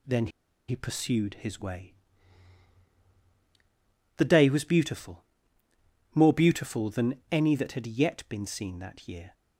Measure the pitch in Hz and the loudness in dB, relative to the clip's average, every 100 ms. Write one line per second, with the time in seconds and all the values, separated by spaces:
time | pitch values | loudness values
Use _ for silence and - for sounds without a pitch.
0 | - 123 117 - _ _ - 123 - - | -2 -2 -2 -8 _ _ -10 -8 -8 -8
1 | - 117 101 - 110 - 101 92 92 _ | -2 -2 -2 -6 -10 -10 -12 -12 -16 _
2 | _ _ _ _ - _ _ _ _ _ | _ _ _ _ -20 _ _ _ _ _
3 | _ _ _ _ _ _ _ _ _ _ | _ _ _ _ _ _ _ _ _ _
4 | _ - 147 165 139 147 - 170 147 120 | _ -2 4 6 6 4 2 2 2 -8
5 | - 85 _ _ _ _ _ _ _ _ | -14 -20 _ _ _ _ _ _ _ _
6 | _ 151 156 151 170 160 - 120 107 117 | _ 4 4 6 4 4 -6 -6 -4 -2
7 | 120 135 _ 160 156 139 127 131 117 113 | -2 -4 _ 0 2 0 -2 -8 -8 -2
8 | 151 - - 107 101 - 98 90 92 - | -2 -2 -12 -10 -8 -8 -8 -8 -14 -14
9 | - 87 90 _ _ | -14 -14 -16 _ _